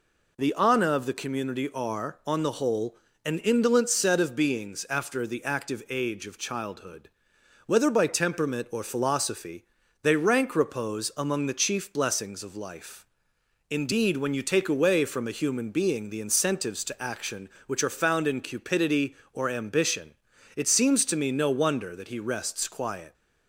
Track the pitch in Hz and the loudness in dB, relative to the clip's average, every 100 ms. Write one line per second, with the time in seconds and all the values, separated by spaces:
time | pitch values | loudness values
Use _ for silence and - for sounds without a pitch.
0 | _ _ _ - 139 - 208 247 170 143 | _ _ _ -2 0 4 4 6 4 2
1 | 127 131 139 135 131 127 139 135 120 107 | 0 -4 -4 -2 -2 -2 -4 -4 -4 -4
2 | 127 - - 156 151 - 131 110 117 - | -6 -6 -2 0 0 0 0 2 -2 -8
3 | _ _ 151 160 202 240 233 240 240 - | _ _ -4 0 2 4 6 6 4 2
4 | 190 175 160 123 147 120 101 95 - 139 | 4 4 2 2 0 0 -4 -10 -4 -4
5 | 135 131 117 120 135 143 - 120 - 131 | -4 -6 -4 -4 -2 -4 -4 -10 -6 -4
6 | 123 101 101 - - 120 107 92 92 80 | -2 -4 -12 -10 -8 -6 -6 -10 -16 -18
7 | - _ _ _ _ _ - 214 294 220 | -20 _ _ _ _ _ 0 2 4 4
8 | 160 - 175 165 147 123 120 117 104 120 | 2 2 -2 0 -2 -2 -6 -8 -6 -2
9 | 127 143 - 107 87 85 _ _ _ _ | 0 0 -2 -6 -12 -14 _ _ _ _
10 | 151 156 175 247 262 160 139 127 110 107 | 2 4 4 2 2 2 2 0 -4 -4
11 | 107 - 143 143 143 127 - 196 - 143 | -6 -4 -2 0 -2 0 0 0 -2 0
12 | 131 - 101 98 101 101 98 85 - - | 0 0 -4 -10 -12 -10 -10 -12 -16 -20
13 | _ _ _ _ _ _ _ 147 139 220 | _ _ _ _ _ _ _ -4 0 2
14 | 214 143 143 139 131 190 185 139 170 180 | 2 2 0 -2 2 0 2 2 4 4
15 | 139 131 113 - 151 127 113 127 190 123 | 2 -2 -4 -2 -2 -2 -4 0 0 0
16 | 107 110 104 - 185 190 117 98 - - | -4 -8 0 0 2 0 -4 -6 -8 -6
17 | 127 113 - 101 95 - - 131 143 - | -8 -6 -8 -10 -14 -18 -6 -2 -2 2
18 | 165 160 151 131 - 120 - 180 165 147 | 2 2 2 -2 -6 -10 -2 2 4 2
19 | 139 - _ - 131 123 107 143 160 - | 2 -6 _ -4 -4 -2 0 0 2 -2
20 | 80 _ _ _ - - 143 - 262 269 | -8 _ _ _ -12 -4 2 4 6 4
21 | - 156 139 131 151 127 156 139 95 87 | 2 0 0 2 2 4 2 2 -4 -10
22 | 95 120 110 113 - - - - 120 95 | -8 -6 -4 -4 -4 -4 -6 -4 -6 -6
23 | 78 _ _ _ | -12 _ _ _